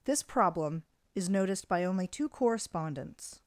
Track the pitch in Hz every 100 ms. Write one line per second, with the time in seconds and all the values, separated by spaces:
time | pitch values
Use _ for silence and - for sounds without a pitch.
0 | - 285 - 254 190 165 156 160 - _
1 | _ - 180 196 190 190 - 175 180 190
2 | 185 - 294 - 240 226 - 170 156 139
3 | 139 - - -